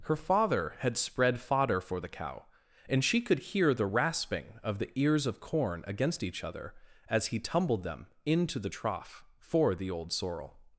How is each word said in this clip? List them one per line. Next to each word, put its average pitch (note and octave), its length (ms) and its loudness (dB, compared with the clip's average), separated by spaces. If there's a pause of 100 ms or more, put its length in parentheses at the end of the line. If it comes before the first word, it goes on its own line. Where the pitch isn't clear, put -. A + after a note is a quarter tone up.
Her D#3 120 2
father E3+ 640 2
had B2 180 0
spread B2+ 440 2
fodder C3+ 400 2
for F2+ 200 -4
the F2 80 -8
cow C#2 360 -10 (440)
and C3 160 2
she A#3+ 160 4
could F#3+ 180 2
hear E3 360 2
the G#2 120 2
rasping G2+ 800 -2
of G2+ 160 -2
the - 160 -2
ears C#3+ 320 2
of A2 140 -4
corn G2 460 -2
against B2+ 360 -2
each F2+ 220 -6
other - 300 -10 (340)
as A2+ 180 0
he A2+ 120 -2
tumbled C#3 440 2
them D#2 240 -8 (180)
into D#3+ 340 2
the G2 120 -2
trough - 560 -6 (140)
for D3 360 2
the F#2 160 -4
old E2 220 -4
sorrel. E2+ 460 -6 (200)